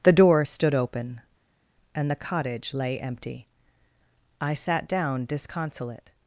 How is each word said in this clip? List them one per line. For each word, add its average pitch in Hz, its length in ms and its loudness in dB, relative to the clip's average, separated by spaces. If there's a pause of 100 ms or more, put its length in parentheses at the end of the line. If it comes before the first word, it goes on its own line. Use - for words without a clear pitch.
The 180 100 8
door 160 320 8
stood 147 300 2
open, 120 460 -4 (760)
and 147 160 -2
the 143 60 -2
cottage 131 580 -6
lay 131 240 -2
empty. 123 480 -10 (920)
I 147 140 -2
sat - 340 -2
down 139 360 -2
disconsolate. 143 880 -8 (160)